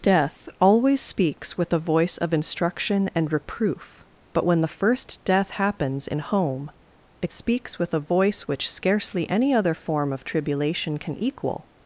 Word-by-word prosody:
Death 170 -7 +2
always 235 +9 +6
speaks 175 - 0
with 175 -1 -2
a 170 - +4
voice 165 +2 +2
of 170 -1 -3
instruction 175 +5 0
and 160 -2 0
reproof; 155 +5 -4 0.3
but - - 0
when 175 -2 +4
the 160 - +1
first 240 +10 0
death 190 0 +2
happens 145 -9 -2
in 150 - -3
home 145 -5 -2 0.5
it - - -4
speaks 240 -4 -3
with 170 -1 -2
a - - +2
voice 185 +7 +2
which 140 - -1
scarcely 190 -3 0
any 255 +8 +3
other 185 -8 +3
form 150 -3 -2
of 135 0 -7
tribulation 150 +1 -2
can 150 -1 -7
equal. 255 +7 -4
170 Hz, 160 wpm, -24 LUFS, 150-200 Hz, 0.5 s, always